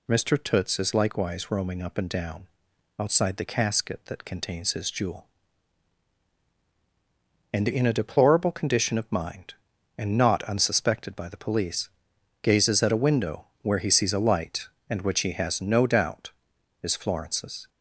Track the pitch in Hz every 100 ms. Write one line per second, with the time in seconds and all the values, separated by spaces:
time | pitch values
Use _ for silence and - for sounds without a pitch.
0 | - 117 - 147 - 104 92 - 95 110
1 | 107 - 90 87 - 101 92 90 90 -
2 | 90 92 85 82 98 _ _ _ _ -
3 | 104 - 95 95 92 - 107 - - -
4 | - - - 90 - 85 85 95 87 -
5 | 95 - _ _ _ _ _ _ _ _
6 | _ _ _ _ _ _ _ _ _ _
7 | _ _ _ _ _ 104 104 123 123 113
8 | 107 - 131 165 175 - 143 120 - 113
9 | 110 92 82 95 - - _ _ _ -
10 | 104 110 123 95 - 98 - - - 110
11 | - 95 87 - - 107 90 - - _
12 | _ _ _ _ - 104 107 101 110 110
13 | 143 143 87 76 - _ 107 101 101 -
14 | 95 101 110 90 82 - - _ _ 101
15 | 98 92 95 87 85 - 95 113 123 117
16 | 82 - - _ _ _ _ _ 87 -
17 | - 82 78 - - - - _